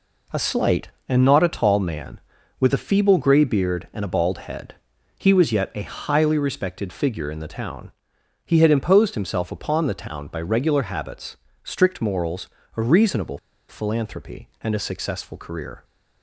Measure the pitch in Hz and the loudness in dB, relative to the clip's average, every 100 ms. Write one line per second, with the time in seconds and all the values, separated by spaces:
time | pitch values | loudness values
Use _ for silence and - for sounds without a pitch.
0 | _ _ _ 147 - 240 214 90 - _ | _ _ _ -6 -4 0 0 0 -4 _
1 | - 127 127 147 170 - 110 101 90 76 | -2 2 6 4 2 2 2 2 0 -4
2 | 65 - _ _ _ _ 127 135 - 196 | -8 -14 _ _ _ _ 0 0 0 2
3 | 202 180 139 143 139 104 92 90 - - | 4 4 4 4 4 2 0 -2 -6 -6
4 | 101 90 87 92 - 67 - - _ _ | -2 0 0 -2 -8 -10 -12 -20 _ _
5 | _ _ 190 190 135 107 98 107 98 - | _ _ 2 4 4 2 -2 -6 -10 -10
6 | - 147 156 156 143 - 95 - 95 - | -2 0 2 0 -2 -4 -8 -6 -10 -2
7 | 143 104 73 78 78 - 104 67 50 _ | -4 -2 -6 -6 -8 -8 -8 -10 -14 _
8 | _ _ _ _ _ 165 160 147 - 196 | _ _ _ _ _ 4 6 4 6 4
9 | 226 - 95 95 90 95 - 156 151 95 | 4 -2 -4 -4 -4 -6 -2 -2 -2 -4
10 | - 78 73 82 82 110 147 147 95 87 | -8 -10 -8 -6 -2 0 2 0 -2 -6
11 | 69 - - - _ _ - - 185 - | -6 -12 -16 -18 _ _ -14 0 0 0
12 | 107 95 85 90 - _ _ - 113 180 | -2 0 -2 -4 -10 _ _ -4 4 4
13 | 220 110 78 71 _ _ _ - 104 113 | 4 0 -4 -8 _ _ _ -6 -2 -2
14 | 113 - - 62 - _ 113 104 - 95 | -4 -8 -12 -14 -14 _ -4 -4 -4 -6
15 | - 90 - - - 85 67 - _ _ | -6 -8 -10 -14 -10 -8 -8 -14 _ _
16 | _ _ | _ _